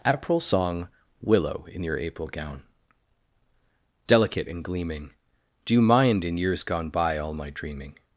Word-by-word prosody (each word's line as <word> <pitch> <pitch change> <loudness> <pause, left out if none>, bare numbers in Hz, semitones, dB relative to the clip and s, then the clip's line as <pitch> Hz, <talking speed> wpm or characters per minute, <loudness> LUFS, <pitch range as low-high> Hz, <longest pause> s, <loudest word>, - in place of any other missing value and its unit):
APRIL 145 +5 +2
SONG 90 - +1 0.3
WILLOW - - +1
in 90 - -8
your 80 - -2
April 80 -1 -6
gown 75 -5 -10 1.5
Delicate - - +4
and 85 0 -9
gleaming, 80 -4 -7 0.6
Do 115 - +1
you 120 - +7
mind 115 -4 +6
in 85 0 -3
years 90 0 0
gone 85 -2 -4
by 80 -2 0
All 75 +1 -6
my 75 -2 -8
dreaming? 70 -1 -11
85 Hz, 145 wpm, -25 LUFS, 75-95 Hz, 1.5 s, you